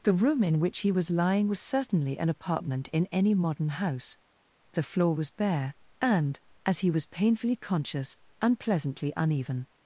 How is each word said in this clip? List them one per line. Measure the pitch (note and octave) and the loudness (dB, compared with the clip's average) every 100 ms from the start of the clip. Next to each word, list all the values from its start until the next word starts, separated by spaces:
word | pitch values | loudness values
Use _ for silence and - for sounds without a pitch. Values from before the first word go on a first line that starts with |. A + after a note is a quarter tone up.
The | G#3+ | 4
room | F3+ B3 D4 | 4 2 2
in | F#3 D#3 | 2 2
which | F3 - | 2 0
he | G3+ | 0
was | F#3+ E3+ | 0 0
lying | E3+ F3 G3 G#3 | 0 2 2 0
was | G3+ | 0
certainly | - C4+ C4 F3 C#3 C#3 | 0 -2 0 0 0 -2
an | E3 | -2
apartment | D#3+ - E3 E3 C3 C3+ | -2 -2 -4 -2 -4 -2
in | D#3+ F3+ | -2 0
any | F#3 G3+ | 2 2
modern | G3+ E3+ D3+ D3+ | 2 0 -2 -4
house. | D3 F#3+ B2+ - - _ _ _ _ _ | -2 -4 -4 -8 -10 _ _ _ _ _
The | - | -6
floor | - F#3 F3 | -2 0 2
was | D#3 D3+ | 0 -4
bare, | - G#3 D#3 C3+ - - _ | -2 -2 0 -4 -8 -20 _
and, | B3+ F#3+ C#3+ C#3 _ - | 2 2 2 -4 _ -6
as | - F#3 | -2 0
he | F#3 | 2
was | D#3+ | 0
painfully | - - A3 A3 A#3 | -4 0 0 2 0
conscious, | B3 - F3+ C#3+ C#3+ C3+ - - _ | -4 -2 -2 -2 -4 -6 -8 -16 _
unpleasantly | A3+ B3 - F3 C#3+ - C#3+ | 0 2 0 0 -2 -4 -4
uneven. | - D#3+ D3 B2+ B2+ B2+ _ | 0 0 0 -2 -6 -6 _